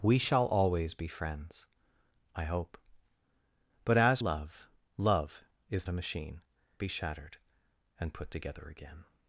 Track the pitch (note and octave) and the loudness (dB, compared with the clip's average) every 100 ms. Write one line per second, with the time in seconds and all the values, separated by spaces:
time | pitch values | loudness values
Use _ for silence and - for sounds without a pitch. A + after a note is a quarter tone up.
0 | G#2+ C3 - C3+ B2 G2+ F#2+ F2 E2 - | 6 4 4 2 4 4 4 4 0 -4
1 | D#2+ - D#2+ D2+ D2+ - - _ _ _ | -8 -6 -6 -6 -10 -16 -20 _ _ _
2 | _ _ _ - D#2 F2 E2+ - _ - | _ _ _ -8 -2 -2 -4 -14 _ -20
3 | _ _ _ _ _ _ _ _ - A#2 | _ _ _ _ _ _ _ _ 2 6
4 | A#2+ C3 G#2+ D#2 D2+ - - _ _ - | 6 4 0 -2 -6 -14 -20 _ _ 0
5 | G#2 F#2 D2+ - _ _ _ F#2+ - F2 | 4 4 2 -12 _ _ _ -6 -4 -4
6 | - F2 D2+ D#2 _ _ _ _ G2 - | -4 -6 -10 -14 _ _ _ _ -6 -4
7 | E2 D2+ D2 - _ _ _ _ _ _ | -6 -8 -12 -20 _ _ _ _ _ _
8 | E2 - - E2 D2 - D2+ D#2 C#2+ D2 | -8 -6 -8 -8 -8 -12 -16 -16 -16 -18
9 | - _ | -20 _